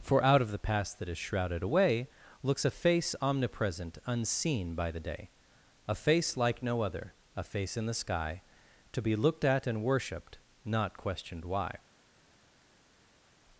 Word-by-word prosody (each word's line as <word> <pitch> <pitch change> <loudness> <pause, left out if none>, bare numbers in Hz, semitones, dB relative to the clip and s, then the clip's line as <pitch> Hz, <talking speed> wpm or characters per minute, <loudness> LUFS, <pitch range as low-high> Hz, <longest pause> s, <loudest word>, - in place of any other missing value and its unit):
For, 135 -1 +4
out 135 +1 +8
of 115 -4 -2
the 100 - -4
past 105 -3 -1
that - - -6
is 85 - -5
shrouded 90 0 -2
away, 165 -9 +4 0.4
Looks 140 +2 +1
a 140 - +4
face 170 +3 +3
omnipresent, 110 -11 -1
unseen 120 - +1
by 85 0 -2
the 85 0 -7
day. 80 - -8 0.6
A - - +1
face 160 +2 +3
like 120 -1 +1
no 120 -1 0
other 100 -5 -4 0.2
a - - -4
face 100 0 -4
in 115 - -2
the 115 - -2
sky 85 -5 -2 0.5
To - - -2
be 110 0 +1
looked 155 +7 +2
at 135 -1 +3
and 110 -3 -1
worshipped, 130 0 -2 0.3
not 105 -3 -1
questioned 90 -3 -7
why. 95 +1 -2
110 Hz, 160 wpm, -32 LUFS, 95-135 Hz, 0.6 s, out